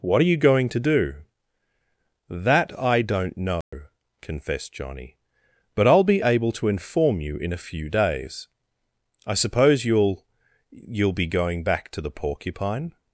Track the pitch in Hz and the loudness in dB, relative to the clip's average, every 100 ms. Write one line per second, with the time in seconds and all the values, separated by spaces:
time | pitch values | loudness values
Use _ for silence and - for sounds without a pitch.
0 | 90 104 175 165 147 135 127 120 143 147 | 2 4 4 4 4 4 2 0 0 2
1 | 76 71 - _ _ _ _ _ _ _ | 0 -6 -20 _ _ _ _ _ _ _
2 | _ _ _ 87 101 151 165 - 127 120 | _ _ _ -4 2 2 2 -2 0 2
3 | 107 101 90 - 92 87 - 71 71 _ | 2 -2 -2 -4 -4 -4 -6 -16 -18 _
4 | _ _ - 78 - 71 - - 67 67 | _ _ -10 -8 -6 -6 -8 -12 -10 -10
5 | 64 _ _ _ _ _ _ - 110 170 | -16 _ _ _ _ _ _ 2 6 6
6 | 196 196 120 120 117 - 110 98 - 165 | 6 2 2 2 0 -2 -2 -2 -2 0
7 | 160 95 73 73 87 87 - 82 76 104 | 2 0 -4 -6 -6 -6 -8 -10 -4 0
8 | 98 69 65 - - _ _ _ _ _ | 0 -2 -8 -14 -18 _ _ _ _ _
9 | _ _ - 104 110 120 139 143 117 110 | _ _ -6 -4 -2 4 4 4 2 2
10 | 101 92 _ _ _ _ _ - - 107 | 2 -2 _ _ _ _ _ -20 -10 -2
11 | 101 92 85 90 87 87 85 85 - - | -2 0 -2 0 0 -2 -2 -2 -4 -10
12 | 76 - 73 71 - - 98 113 165 _ | -10 -6 -6 -6 -10 -6 -6 -6 -8 _
13 | _ | _